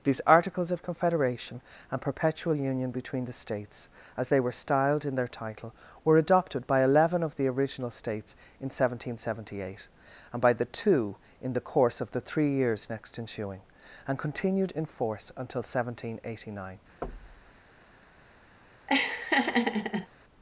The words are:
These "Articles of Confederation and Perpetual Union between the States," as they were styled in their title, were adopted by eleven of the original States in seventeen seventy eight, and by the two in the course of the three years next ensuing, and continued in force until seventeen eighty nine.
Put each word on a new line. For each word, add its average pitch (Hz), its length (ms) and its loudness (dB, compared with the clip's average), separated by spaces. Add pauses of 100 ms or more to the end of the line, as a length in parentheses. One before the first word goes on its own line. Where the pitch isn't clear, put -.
These 135 220 2
"Articles 170 460 4
of 175 100 -4
Confederation 147 800 -2 (300)
and 131 100 -4
Perpetual 156 540 0
Union 135 340 -2
between 123 360 -4
the 123 80 -8
States," - 540 -6 (300)
as 127 120 -2
they 143 120 4
were 123 140 2
styled 143 520 0
in 135 100 -2
their 127 120 0
title, 113 480 -10 (300)
were 156 120 6
adopted 180 520 2
by 135 160 6
eleven 160 360 6
of 156 140 -4
the 135 140 2
original 127 420 -2
States - 460 -6 (240)
in 131 100 -6
seventeen 123 460 0
seventy 107 380 -6
eight, 98 340 -8 (420)
and 123 100 -4
by 123 120 8
the 117 140 0
two 117 500 2 (240)
in 131 120 -4
the 120 140 -2
course 123 320 4
of 117 120 -4
the 123 100 -2
three 147 340 0
years 120 340 0
next - 300 -8
ensuing, 101 440 -6 (440)
and 135 120 -2
continued 190 520 0
in 156 140 -4
force - 500 -4
until 123 280 -6
seventeen 117 600 -4
eighty 110 300 -10
nine. 95 260 -10 (3750)